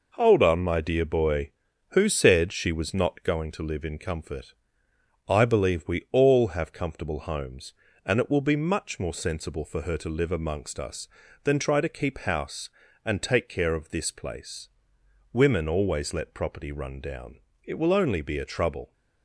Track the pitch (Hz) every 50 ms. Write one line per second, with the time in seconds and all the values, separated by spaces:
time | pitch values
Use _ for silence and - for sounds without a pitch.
0 | _ _ _ - 233 226 208 147 104 85 82 87 90 87 85 82 78 87 82 82
1 | 82 78 - 82 78 78 73 73 71 - _ _ _ _ _ _ _ _ - 190
2 | 208 214 - - - 120 92 82 85 98 - - - 90 80 80 80 - - 95
3 | 90 85 - - _ - 85 80 80 78 - - 82 78 78 73 73 78 78 78
4 | - 95 87 80 - - 73 65 - - _ _ _ _ _ _ _ _ _ _
5 | _ _ _ _ _ - 95 104 123 120 117 107 95 92 90 82 - - 87 85
6 | - _ - 127 135 135 131 123 120 98 - 87 80 - - - 90 82 - -
7 | 85 76 78 73 - - 78 76 69 64 64 65 - - _ _ _ _ _ _
8 | _ - 98 117 127 - 143 143 135 147 151 147 151 170 196 208 - - - -
9 | 98 85 80 - - 87 80 82 - - 76 80 73 - - 82 80 90 82 76
10 | - 85 80 78 85 80 90 80 80 78 76 73 64 - - - 69 57 - -
11 | - _ _ - - - - _ _ 139 143 143 - - 147 143 156 160 - -
12 | 151 139 - - - - 87 76 71 - - - - - _ _ - _ _ _
13 | _ 113 107 90 - - 127 120 - _ - 98 87 82 80 80 78 _ - 82
14 | - - - - - 67 58 - - - - - - _ _ _ _ _ _ _
15 | _ _ _ _ _ _ - 117 139 143 120 87 78 78 80 95 101 95 82 73
16 | 71 - - 80 69 _ _ - 90 78 - - 76 73 71 71 67 67 67 67
17 | 67 69 67 62 58 55 - - _ _ _ _ _ - - - 156 170 185 202
18 | 190 143 101 90 73 - 73 71 65 - - - 87 82 71 67 64 _ _ _
19 | _ _ _ _